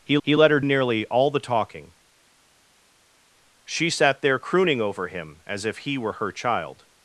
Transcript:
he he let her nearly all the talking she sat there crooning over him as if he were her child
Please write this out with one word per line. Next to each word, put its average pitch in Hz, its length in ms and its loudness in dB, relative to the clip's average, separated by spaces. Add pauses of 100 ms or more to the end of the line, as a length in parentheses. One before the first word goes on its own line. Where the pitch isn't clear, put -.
he 143 180 0
he 143 140 2
let 151 160 8
her 147 140 4
nearly 127 440 0
all 135 240 2
the 143 80 -2
talking 95 540 -4 (1700)
she - 260 -2
sat 143 320 2
there 135 180 2
crooning 170 420 0
over 98 280 -4
him 80 380 -12
as 98 180 -8
if 107 140 -4
he 143 200 -6
were 107 160 -4
her 101 180 -6
child 92 540 -4 (200)